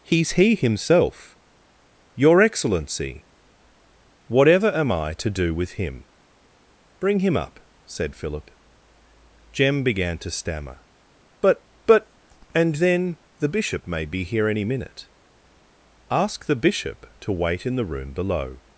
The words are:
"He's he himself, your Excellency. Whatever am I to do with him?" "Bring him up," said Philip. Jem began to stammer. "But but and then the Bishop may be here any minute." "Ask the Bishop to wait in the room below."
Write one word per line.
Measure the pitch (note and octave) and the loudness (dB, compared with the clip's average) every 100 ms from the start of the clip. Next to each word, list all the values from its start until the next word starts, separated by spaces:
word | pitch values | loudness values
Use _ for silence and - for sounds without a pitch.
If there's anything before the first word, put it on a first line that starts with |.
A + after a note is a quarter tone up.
"He's | - E3 E3 | 2 0 2
he | - G#3+ | 4 4
himself, | A3+ B2 G#2 - E3+ E2+ - - _ _ _ _ _ _ _ _ | 4 2 0 4 4 4 -2 -20 _ _ _ _ _ _ _ _
your | - C#3+ F3 | 2 6 6
Excellency. | G#3+ - C3 F2+ D2 - C#2 B1 _ _ _ _ _ _ _ _ _ _ - | 4 2 -2 -2 -4 -6 -8 -8 _ _ _ _ _ _ _ _ _ _ 0
Whatever | A#2+ C#3+ F#3 G#3+ | 4 6 6 2
am | D#3+ C#3+ | 0 0
I | E2+ D2+ | 0 -2
to | E2 G#2+ | -4 -4
do | F#2+ E2+ | -2 -2
with | D#2+ F2+ | 0 -4
him?" | - E2+ B1+ - _ _ _ _ _ _ _ _ _ | -4 -8 -8 -18 _ _ _ _ _ _ _ _ _
"Bring | F#3+ G3+ | -2 0
him | F#3+ A#2 | 0 0
up," | C#2+ - _ _ | -4 -14 _ _
said | - - D#2 | -18 -6 -6
Philip. | - D#2 D2 - _ _ _ _ _ _ _ _ _ _ | -6 -8 -8 -12 _ _ _ _ _ _ _ _ _ _
Jem | - C#3 C#3+ | -2 0 2
began | B2+ F#2+ F2 E2+ | -2 -2 -2 -4
to | F2+ | -8
stammer. | - - D#2 C#2+ C2 _ _ _ _ _ _ | -8 -8 -8 -10 -16 _ _ _ _ _ _
"But | G3 - _ _ | 0 0 _ _
but | - A3 - _ _ - - | 4 4 4 _ _ -20 -4
and | E3 E3 | 0 0
then | D3 F3+ F3+ F3+ E3 _ _ | 2 0 0 -2 -8 _ _
the | D3 | -4
Bishop | G#3 - - - | -2 -4 -6 -6
may | E2 | -6
be | D#2 F#2 | -4 -6
here | E2+ A2 G#2+ | -4 -2 0
any | G#2+ | -2
minute." | G#2 C3 F2 - - _ _ _ _ _ _ _ _ _ _ | -2 -4 -8 -16 -20 _ _ _ _ _ _ _ _ _ _
"Ask | C3+ G3+ - | -2 -2 -6
the | - | -4
Bishop | C3+ A2 - - A1+ - - | 0 0 0 -8 -12 -20 -12
to | - | -6
wait | F2+ E2+ F2+ B2 | -2 -2 -2 -4
in | B2+ | -4
the | |
room | G2 C#2 C2+ | -4 -6 -8
below." | C#2 F#2+ E2+ C2 C2 _ | -6 -2 -2 -4 -12 _